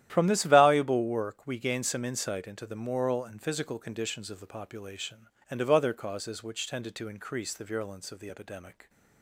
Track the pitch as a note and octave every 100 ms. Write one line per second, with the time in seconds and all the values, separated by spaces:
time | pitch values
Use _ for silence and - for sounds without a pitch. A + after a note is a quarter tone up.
0 | _ - F3 G#3 D#3 C#3+ D3 D3 C3+ B2+
1 | A#2 A#2 G#2 - - A#2+ B2 B2 A#2+ C3
2 | B2 B2+ - G2 G2 G2+ A2 A2 A#2+ B2+
3 | B2+ B2 A#2+ G#2+ - D#3 D3 A#2 - A2
4 | A2 - G2 F#2+ G2 A2+ G2+ A2 G2 G2
5 | - A2 A2+ _ _ B2 B2 D#3 C#3 A2+
6 | G#2 G2+ A2+ G#2+ A2+ A2 - B2+ A2+ -
7 | A2+ G#2 - C3 G2 - G#2 A2 G2+ F#2+
8 | - G2+ G2+ F#2+ G#2 G2 F2+ - - _
9 | _ _